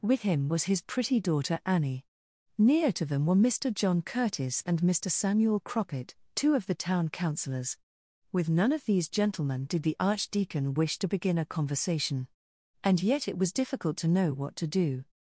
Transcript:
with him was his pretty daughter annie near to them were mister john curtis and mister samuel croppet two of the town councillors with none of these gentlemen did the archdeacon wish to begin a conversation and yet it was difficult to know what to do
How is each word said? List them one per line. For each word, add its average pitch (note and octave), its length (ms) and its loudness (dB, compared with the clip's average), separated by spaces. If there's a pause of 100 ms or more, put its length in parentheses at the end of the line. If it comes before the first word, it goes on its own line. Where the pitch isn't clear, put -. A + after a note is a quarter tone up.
with B3 220 2
him D3 260 2
was D#3+ 160 0
his F#3+ 180 0
pretty B3 380 0
daughter D#3+ 460 0
annie C#3+ 400 0 (520)
near C#4+ 360 6
to D#3 120 -2
them C#3+ 200 0
were F3+ 100 4
mister A#3+ 340 2
john F3+ 320 0
curtis G3+ 640 -4
and E3+ 160 0
mister F3+ 280 0
samuel G#3 500 2
croppet - 560 -6 (200)
two D4+ 180 2
of A#3 140 0
the G#3+ 60 0
town E3+ 360 0
councillors C3+ 680 -4 (540)
with F3 160 0
none F3 240 4
of D4+ 140 -2
these F#3 240 0
gentlemen C#3+ 560 -2
did D#3+ 160 -2
the D#3 180 -2
archdeacon F#3 760 -2
wish D#3+ 260 0
to F#3 80 -2
begin F3+ 300 0
a D#3+ 60 0
conversation C#3+ 840 -4 (520)
and F#3 200 2
yet B3 260 0
it F#3 100 -6
was F3+ 140 0
difficult G#3+ 460 -2
to D#3+ 100 -2
know E3+ 240 2
what C#3 260 -6
to D#3+ 100 -4
do D3+ 360 -2 (240)